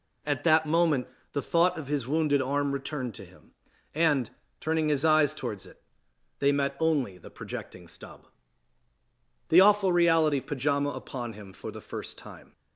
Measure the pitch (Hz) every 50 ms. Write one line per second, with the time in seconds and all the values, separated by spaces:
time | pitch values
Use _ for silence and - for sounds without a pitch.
0 | _ _ _ _ _ 147 143 131 - 165 156 160 - 151 156 170 175 165 151 127
1 | 127 - - _ _ _ - 143 127 - - 165 170 180 - 165 143 127 147 139
2 | 113 123 147 165 160 147 143 135 131 131 143 143 147 143 139 135 135 - 156 143
3 | 127 120 101 - 98 85 87 78 - - _ _ _ _ _ _ _ _ - 156
4 | 170 160 147 135 120 - - _ _ _ _ _ - 156 165 160 156 151 147 131
5 | 147 160 156 156 151 139 - - - 120 107 95 - 92 82 _ _ _ _ _
6 | _ _ _ _ _ _ _ _ 139 143 143 143 139 139 139 - 160 165 160 143
7 | 123 101 92 90 87 101 - - 113 98 123 113 107 - - 95 90 - - -
8 | 110 90 78 - - - _ _ _ _ _ _ _ _ _ _ _ _ _ _
9 | _ _ _ _ _ _ _ _ _ _ 156 175 190 208 202 - 196 185 175 175
10 | 170 170 165 165 160 151 147 135 131 - 143 127 123 147 143 143 143 143 135 131
11 | - - - 131 120 117 107 104 101 95 95 - - 110 101 107 - - - 110
12 | 98 - - - - 107 92 82 69 71 _ _ _ _ _